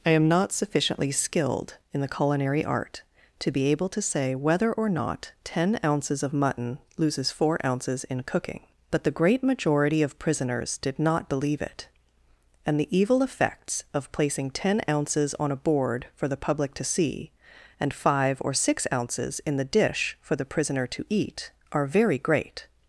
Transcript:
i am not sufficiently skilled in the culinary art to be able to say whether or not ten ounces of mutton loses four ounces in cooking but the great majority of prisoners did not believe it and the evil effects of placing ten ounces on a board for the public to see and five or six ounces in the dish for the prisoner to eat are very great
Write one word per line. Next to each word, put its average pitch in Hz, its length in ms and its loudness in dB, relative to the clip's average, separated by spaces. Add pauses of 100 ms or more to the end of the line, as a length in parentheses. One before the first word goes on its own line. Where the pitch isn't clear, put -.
i 165 80 4
am 160 160 6
not 175 240 4
sufficiently - 600 0
skilled - 640 -2 (160)
in 143 80 -2
the 139 60 -2
culinary 143 580 0
art - 380 -4 (340)
to - 140 -2
be 135 160 2
able 151 220 2
to 208 120 -4
say 135 320 -2
whether 160 400 2
or 220 160 -2
not 127 420 -4 (120)
ten 190 400 0
ounces 147 400 0
of 143 100 -4
mutton 131 460 -2 (180)
loses 147 320 0
four 160 340 0
ounces 127 420 -2
in 127 180 -4
cooking - 420 -4 (240)
but 160 140 0
the 156 80 2
great 190 320 4
majority 156 580 2
of 143 160 0
prisoners 123 600 -2
did 135 180 -4
not 160 320 0
believe 147 320 -2
it - 300 -10 (760)
and 147 140 2
the 147 100 0
evil 208 320 4
effects - 600 -2 (100)
of 139 200 -4
placing 139 380 -2
ten 202 360 0
ounces 147 460 0
on 143 180 -2
a 139 40 -2
board 131 500 0 (100)
for 143 140 -4
the 135 80 -4
public 147 380 -2
to 170 80 -8
see - 500 -2 (440)
and 143 140 0
five 135 480 2
or 139 140 -2
six - 400 0
ounces 127 460 -4
in 143 180 -2
the 135 80 0
dish 147 560 0
for - 120 -2
the 139 120 -2
prisoner 135 420 -2
to - 220 -8
eat - 420 -2 (220)
are 143 120 2
very 175 320 2
great - 500 -2 (200)